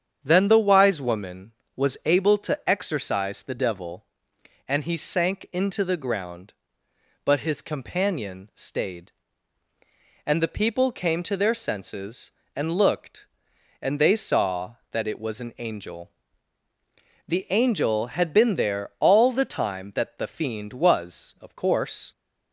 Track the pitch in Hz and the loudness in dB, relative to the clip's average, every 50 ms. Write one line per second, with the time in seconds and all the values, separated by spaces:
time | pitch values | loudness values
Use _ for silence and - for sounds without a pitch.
0 | _ _ _ _ _ 131 160 185 202 202 220 226 208 196 196 190 196 202 180 143 | _ _ _ _ _ 4 4 4 6 6 4 4 6 6 6 6 6 6 4 0
1 | 135 123 113 104 101 92 90 92 95 113 _ _ _ _ _ - 135 139 - - | -2 -2 -2 -2 -4 -8 -10 -12 -16 -18 _ _ _ _ _ 0 0 0 0 0
2 | _ 147 175 190 175 208 208 202 - - 160 - _ - 202 196 - - 156 139 | _ 2 2 4 4 4 2 2 2 -4 -4 -2 _ -2 0 0 0 -2 -2 -2
3 | - - 117 101 98 98 101 - - - - - 127 117 107 90 90 85 85 98 | -2 -2 -2 -2 -2 -2 -4 -6 -6 -6 -4 -2 -2 -2 -2 -4 -8 -10 -10 -12
4 | _ _ _ _ _ _ _ _ _ _ _ _ _ - 135 147 123 165 170 160 | _ _ _ _ _ _ _ _ _ _ _ _ _ -4 -4 -4 -2 -2 -4 -2
5 | - - - 185 170 185 190 _ - _ - 180 196 202 190 - 190 170 185 160 | -2 0 0 0 0 0 -2 _ -10 _ -4 -2 -2 -2 0 -2 0 -2 -2 -2
6 | 139 127 113 98 92 87 87 87 92 - _ _ _ _ _ _ _ _ _ _ | -2 -4 -4 -4 -4 -8 -12 -14 -16 -20 _ _ _ _ _ _ _ _ _ _
7 | _ _ _ _ _ 139 143 135 110 165 151 - - - 156 139 123 - - 180 | _ _ _ _ _ 2 2 2 2 -4 -4 -4 -4 -6 -8 -8 -8 -6 -4 -2
8 | 190 202 190 139 107 98 92 92 95 - _ - - - - 131 110 98 90 87 | -2 0 -2 -2 -6 -6 -8 -12 -14 -16 _ -6 -6 -4 -2 -2 -4 -4 -6 -10
9 | 87 _ _ _ _ _ _ _ _ _ _ _ _ _ _ _ _ _ _ _ | -14 _ _ _ _ _ _ _ _ _ _ _ _ _ _ _ _ _ _ _
10 | _ _ _ _ _ 151 151 165 - - - - 214 226 214 254 262 262 - - | _ _ _ _ _ -2 0 0 0 -2 -2 -2 -2 0 2 0 0 0 0 -2
11 | - 170 165 170 175 - 202 175 196 214 233 - - - 110 98 95 - - 98 | -2 -2 -2 -2 -2 -4 -2 0 0 0 0 -2 -2 -4 -4 -4 -6 -6 -6 -6
12 | 98 104 117 - - - _ _ _ _ _ 131 151 160 165 185 208 160 107 - | -8 -8 -8 -10 -10 -12 _ _ _ _ _ -4 -4 -2 2 4 4 4 4 0
13 | - - - - - _ _ _ _ _ _ _ _ _ _ _ - 135 143 139 | -8 -20 -20 -20 -20 _ _ _ _ _ _ _ _ _ _ _ -4 -4 0 2
14 | 147 175 214 208 - - 139 113 101 95 90 90 90 101 113 _ _ _ - 113 | 4 4 4 2 2 2 2 2 2 2 -2 -4 -6 -8 -12 _ _ _ -6 -4
15 | 107 107 107 - 107 110 107 - 123 117 113 - 120 113 110 104 - 87 87 85 | -2 -2 -4 -4 -6 -6 -4 -4 -6 -8 -10 -8 -8 -8 -8 -8 -10 -10 -12 -12
16 | 87 _ _ _ _ _ _ _ _ _ _ _ _ _ _ _ _ _ _ _ | -14 _ _ _ _ _ _ _ _ _ _ _ _ _ _ _ _ _ _ _
17 | _ _ _ _ _ - 156 190 - _ 180 214 254 262 214 151 139 113 110 107 | _ _ _ _ _ -4 -4 -4 -2 _ 0 2 2 2 2 2 2 2 2 0
18 | 113 123 - 170 180 156 147 208 240 240 185 127 113 104 101 101 101 - _ _ | -2 -4 -2 -2 -2 2 4 4 4 4 2 0 0 0 0 -2 -6 -8 _ _
19 | 151 165 196 214 240 254 240 247 269 262 - - 120 104 95 95 95 101 - 127 | 4 6 6 8 6 4 4 0 -2 -2 -2 -2 -2 -2 -2 -6 -10 -6 -4 -4
20 | 117 - _ - 113 - - - 160 131 113 107 104 104 123 127 156 180 143 92 | -4 -4 _ -8 -8 -8 -4 -4 -4 -4 -4 -6 -8 -10 -4 2 4 4 4 4
21 | 87 87 - - - - - _ - - _ - - 190 165 110 131 - - - | 0 -8 -10 -10 -10 -12 -16 _ -20 -20 _ -4 0 0 0 0 0 -4 -6 -8
22 | - - _ _ _ _ _ _ _ _ | -8 -12 _ _ _ _ _ _ _ _